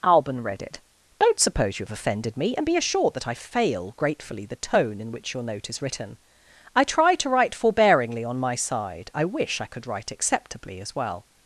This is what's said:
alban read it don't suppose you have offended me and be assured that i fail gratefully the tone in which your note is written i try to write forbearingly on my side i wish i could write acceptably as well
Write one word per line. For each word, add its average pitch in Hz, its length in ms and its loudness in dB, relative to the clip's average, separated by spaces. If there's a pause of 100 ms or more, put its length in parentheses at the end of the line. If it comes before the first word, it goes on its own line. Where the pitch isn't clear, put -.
alban 143 380 4
read 101 200 -6
it - 180 -12 (400)
don't 440 200 4
suppose - 400 0
you 101 80 -6
have 110 60 -10
offended 110 440 -4
me 185 200 -2
and 311 100 -2
be 339 100 2
assured - 380 2
that - 120 -6
i 120 80 -4
fail 107 640 -2
gratefully 127 480 -4
the 120 120 -10
tone 113 440 0
in 113 100 -8
which - 240 -10
your 127 80 -4
note 110 260 -8
is - 140 -8
written 117 340 -8 (580)
i 269 100 6
try 339 300 4
to - 140 -4
write 254 260 2
forbearingly 156 720 4
on 123 140 -4
my 127 160 0
side 98 600 -4
i 151 100 2
wish 226 360 -4
i 107 60 -6
could - 200 -12
write 107 240 -6
acceptably - 680 -4
as - 140 -12
well 101 300 -4 (200)